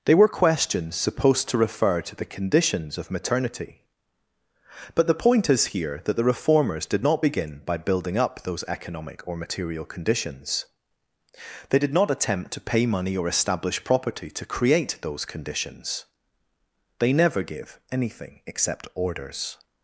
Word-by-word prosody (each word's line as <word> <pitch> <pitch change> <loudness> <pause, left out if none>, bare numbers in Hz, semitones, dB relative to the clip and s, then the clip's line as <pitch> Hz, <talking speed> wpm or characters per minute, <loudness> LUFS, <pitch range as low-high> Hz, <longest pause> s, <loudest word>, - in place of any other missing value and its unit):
They 155 - +8
were 210 +4 +10
questions 140 - +2
supposed 135 - +3
to 120 - +1
refer 100 -5 +2
to - - -10
the - - -6
conditions 95 - +1
of - - -8
maternity; 125 0 -3 1.1
but 165 - +5
the 165 0 +1
point 240 -3 +5
is 130 -7 +4
here 75 -4 -4
that 105 - 0
the 115 - +1
reformers 145 +5 +3
did - - -1
not 150 +2 +3
begin 80 - -1
by 85 -1 -1
building 90 +2 -1
up 125 +2 0
those 90 -2 -4
economic 80 -1 -9
or 90 - -5
material 85 -1 -6
conditions. 85 - -2 1.0
They 135 - +6
did 145 +1 -1
not 200 +4 +4
attempt 95 -4 -1
to - - -7
pay 115 +1 +4
money 95 -4 -1
or 90 -2 -1
establish 90 +1 +1
property 130 0 0
to - - -7
create 150 +6 +2
those 75 - -5
conditions. - - -5 0.9
They 120 +1 +3
never 155 - +4
give 85 - -11
anything 130 -3 -5
except - - -1
orders. 85 -7 -5
105 Hz, 150 wpm, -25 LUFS, 85-140 Hz, 1.1 s, were